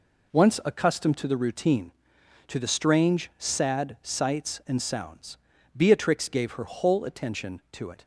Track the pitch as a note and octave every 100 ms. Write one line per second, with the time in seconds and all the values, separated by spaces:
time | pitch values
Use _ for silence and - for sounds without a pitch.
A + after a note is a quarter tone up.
0 | _ _ _ D3 G#3 - D3 - F3 -
1 | D#3+ C#3+ C#3+ C3 A#2+ - E3 B2+ E2+ _
2 | _ _ _ _ _ C3+ A#2+ - D#3 D#3
3 | E3+ F3 - _ - - C#3 C3+ C#3+ A#2
4 | - - C3+ D3 - - - B2+ - A#2+
5 | D#2+ D#2+ - - _ _ _ B2+ F#3 G#3
6 | - D3+ - B2+ A#2+ - A2 - F3+ G3
7 | - - B2+ G#2 G2 F#2 _ - G2 F2